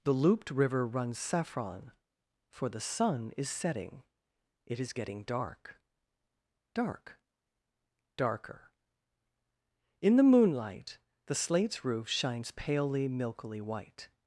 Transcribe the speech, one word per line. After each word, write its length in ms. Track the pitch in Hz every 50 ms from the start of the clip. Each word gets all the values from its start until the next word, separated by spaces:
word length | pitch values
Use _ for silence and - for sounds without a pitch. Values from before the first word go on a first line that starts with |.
| _
The 100 | 143 135
looped 360 | 131 139 175 220 220 - -
river 380 | 143 131 139 131 131 127 123
runs 320 | 117 117 127 123 120 117 -
saffron, 720 | - - - 170 156 - - 131 113 95 90 95 - 123 _ _ _ _ _ _ _ _ _ _ _ _
for 200 | - - 131 120
the 100 | 104 113
sun 540 | - - - - 226 226 156 120 113 113 -
is 140 | - 143 -
setting. 500 | - - - 175 139 110 87 - - 135 - _ _ _ _ _ _ _ _ _ _ _ _
It 140 | - 120 120
is 140 | 131 123
getting 320 | - 123 107 104 101 104 101
dark. 580 | - 123 123 123 82 - _ _ - - _ _ _ _ _ _ _ _ _ _ _ _ _ _ _ _ _ _ _ _
Dark. 440 | 233 247 190 - - _ - - _ _ _ _ _ _ _ _ _ _ _ _ _ _ _ _ _ _ _ _
Darker. 560 | - 131 117 110 107 - - - - - _ _ _ _ _ _ _ _ _ _ _ _ _ _ _ _ _ _ _ _ _ _ _ _ _ _ _
In 160 | - 196 233
the 60 | 262
moonlight, 760 | 277 269 254 247 226 190 147 123 113 104 95 - - - - _ _ _ _ _ _
the 80 | - 143
slates 500 | - - - 170 175 208 196 - - -
roof 240 | 131 117 113 113
shines 440 | - - - - 131 120 117 117 -
palely 560 | - - - - 147 143 143 143 139 139 139
milkily 520 | 135 127 127 123 117 110 - - 110 107 107
white. 500 | 104 107 110 104 92 - _ - - - _ _ _